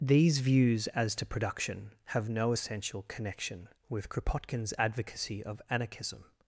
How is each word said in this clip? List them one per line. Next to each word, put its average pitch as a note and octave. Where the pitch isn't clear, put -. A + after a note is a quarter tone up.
These D3
views B2+
as A2+
to -
production G#2
have A2
no A2+
essential G#2+
connection G2
with G#2+
Kropotkin's -
advocacy A2+
of G#2
Anarchism. A#2